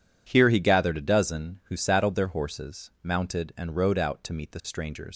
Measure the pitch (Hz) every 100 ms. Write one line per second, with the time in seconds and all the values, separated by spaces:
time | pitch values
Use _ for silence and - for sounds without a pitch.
0 | _ _ - 127 123 113 95 95 87 78
1 | 73 104 95 80 80 98 _ - - 98
2 | 104 95 95 85 73 - 71 - - _
3 | 87 87 90 87 80 - 85 80 95 95
4 | 78 69 - 80 76 - - - 78 76
5 | -